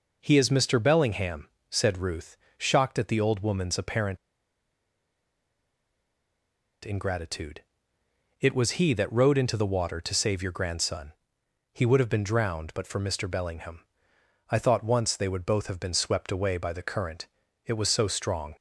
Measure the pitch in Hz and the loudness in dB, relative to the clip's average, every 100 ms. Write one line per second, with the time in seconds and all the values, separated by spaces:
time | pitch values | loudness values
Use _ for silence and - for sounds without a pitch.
0 | _ _ - 143 117 135 - 127 110 165 | _ _ 4 4 6 2 2 2 4 4
1 | 131 92 90 78 - _ _ - 110 92 | 2 0 -4 -6 -14 _ _ 0 0 0
2 | 92 80 - - _ _ - 147 131 - | -4 -4 -10 -20 _ _ 2 2 2 -2
3 | 110 110 107 101 104 98 90 92 - 117 | -2 0 0 0 -2 -2 -2 -4 -4 -2
4 | 101 92 _ _ _ _ _ _ _ _ | -2 -4 _ _ _ _ _ _ _ _
5 | _ _ _ _ _ _ _ _ _ _ | _ _ _ _ _ _ _ _ _ _
6 | _ _ _ _ _ _ _ _ 104 101 | _ _ _ _ _ _ _ _ -8 -4
7 | 95 90 82 - 76 78 _ _ _ _ | -2 -4 -6 -8 -10 -10 _ _ _ _
8 | _ _ _ _ 135 127 120 - 180 104 | _ _ _ _ 0 2 0 2 2 2
9 | 95 110 135 139 127 107 104 95 85 85 | 0 4 6 6 2 0 0 0 -2 -4
10 | - 101 110 95 95 90 90 85 - 87 | -4 0 0 -2 -4 -4 -4 -2 -4 -6
11 | 73 _ _ _ _ _ _ - 120 135 | -12 _ _ _ _ _ _ 0 4 4
12 | 117 110 98 117 104 82 82 - - 104 | 4 0 2 0 0 -2 -6 -8 -6 -4
13 | 98 - 95 92 87 82 - 82 _ _ | -4 -4 -4 -4 -4 -8 -12 -16 _ _
14 | _ _ _ _ _ 113 - 110 107 123 | _ _ _ _ _ 0 2 2 2 0
15 | 110 - 98 92 87 107 - 92 92 85 | 0 -2 -2 -2 0 0 -2 -6 -4 -4
16 | - 95 - 95 98 90 87 85 - - | 0 -2 -2 -2 0 -2 -4 -6 -6 -6
17 | 87 82 - _ _ _ - 113 101 - | -6 -10 -18 _ _ _ -6 -2 0 2
18 | 101 - - 85 76 76 | 0 0 -2 -4 -6 -12